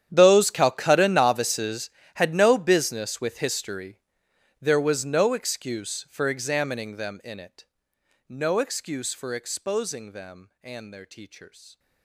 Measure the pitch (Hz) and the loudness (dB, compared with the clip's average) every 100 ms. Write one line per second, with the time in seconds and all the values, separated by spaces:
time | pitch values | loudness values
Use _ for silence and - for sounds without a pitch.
0 | _ 170 185 202 202 - 131 - 165 151 | _ 8 8 8 4 2 2 2 2 4
1 | 196 180 123 120 117 - 110 113 - _ | 6 4 4 2 -2 -4 -6 -6 -12 _
2 | _ - 170 170 208 247 165 180 139 113 | _ -4 -2 4 4 4 4 2 2 -6
3 | 107 - 117 - 110 - - 98 95 101 | -8 -6 -8 -4 -6 -6 -8 -10 -12 -18
4 | _ _ _ _ _ _ 139 147 147 143 | _ _ _ _ _ _ 0 2 2 -2
5 | 135 147 214 247 - - 131 117 101 - | -2 0 0 0 -6 -8 -6 -8 -8 -12
6 | - - 139 135 123 147 143 120 107 104 | -14 -4 -4 -4 -4 -4 -4 -6 -10 -10
7 | 104 98 120 104 90 - _ _ _ _ | -10 -10 -16 -16 -18 -20 _ _ _ _
8 | _ _ _ 127 156 190 269 - - 139 | _ _ _ -6 -2 -2 -2 -8 -8 -8
9 | 123 - 131 120 - - 196 208 220 131 | -8 -10 -8 -8 -8 -10 -4 -4 -6 -10
10 | 107 98 92 92 95 _ 123 120 107 101 | -12 -16 -16 -18 -20 _ -16 -14 -14 -18
11 | 95 - 104 - 87 - - _ _ _ | -20 -20 -20 -20 -20 -20 -20 _ _ _